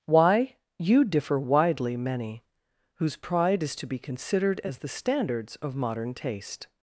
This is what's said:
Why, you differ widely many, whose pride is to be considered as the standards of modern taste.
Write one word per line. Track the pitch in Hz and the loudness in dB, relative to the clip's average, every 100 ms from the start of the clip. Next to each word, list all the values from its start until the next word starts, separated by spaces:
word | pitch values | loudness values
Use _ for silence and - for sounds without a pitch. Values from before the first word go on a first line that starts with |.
Why, | - 160 165 214 262 _ _ _ | 6 6 6 4 0 _ _ _
you | 170 254 | 4 4
differ | 247 151 - 139 | 6 0 0 -2
widely | 131 143 170 131 123 | 2 4 4 0 -4
many, | 120 127 127 110 113 _ _ _ _ _ | -2 -4 -4 -6 -10 _ _ _ _ _
whose | _ 160 | _ -4
pride | - - 175 170 196 | -4 -2 2 2 2
is | 151 - | -2 -6
to | 135 | -8
be | 131 | -8
considered | - 123 - 190 196 185 | -8 -10 -2 0 0 -2
as | - 131 | -6 -8
the | 147 | -10
standards | - 240 285 175 120 110 - | -6 -2 -2 -2 -4 -6 -8
of | 147 | -8
modern | 131 123 113 117 | -4 -4 -4 -6
taste. | 127 135 101 - - - _ | -6 -8 -8 -10 -16 -18 _